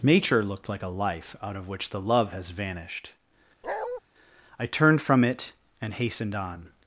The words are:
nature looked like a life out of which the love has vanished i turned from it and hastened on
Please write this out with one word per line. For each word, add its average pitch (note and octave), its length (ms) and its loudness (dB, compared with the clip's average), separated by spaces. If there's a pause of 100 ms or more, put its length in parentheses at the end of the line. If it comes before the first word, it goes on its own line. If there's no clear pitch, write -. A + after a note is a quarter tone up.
nature C#3+ 400 6
looked G2+ 240 -6
like G2 160 -6
a G2 60 -6
life F2+ 560 -4
out G2+ 140 -8
of F#2 100 -10
which F#2+ 220 -8
the G#2 100 -6
love G#2+ 320 2
has F2+ 200 -8
vanished F2 600 -8 (1500)
i A#2 80 -4
turned D#3 340 6
from B2+ 240 6
it - 280 -2 (280)
and G#2+ 140 -6
hastened A2+ 420 -4
on F2 360 -6 (160)